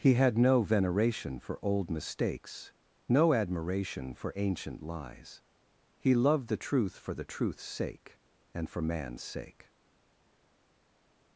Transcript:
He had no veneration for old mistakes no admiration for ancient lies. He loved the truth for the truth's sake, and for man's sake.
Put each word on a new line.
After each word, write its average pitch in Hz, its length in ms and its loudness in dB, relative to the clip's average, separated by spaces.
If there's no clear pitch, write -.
He 131 140 6
had 123 200 4
no 123 280 6
veneration 95 760 0
for - 220 -8
old 101 300 0
mistakes - 800 -6
no 147 280 4
admiration 87 800 -2
for - 200 -6
ancient 95 460 -2
lies. 76 640 -10
He 131 200 2
loved 131 320 2
the 107 160 -2
truth 117 320 0
for - 180 -8
the 73 160 -8
truth's - 400 -4
sake, - 480 -8
and 82 160 -4
for 85 120 -6
man's 76 400 -4
sake. - 500 -12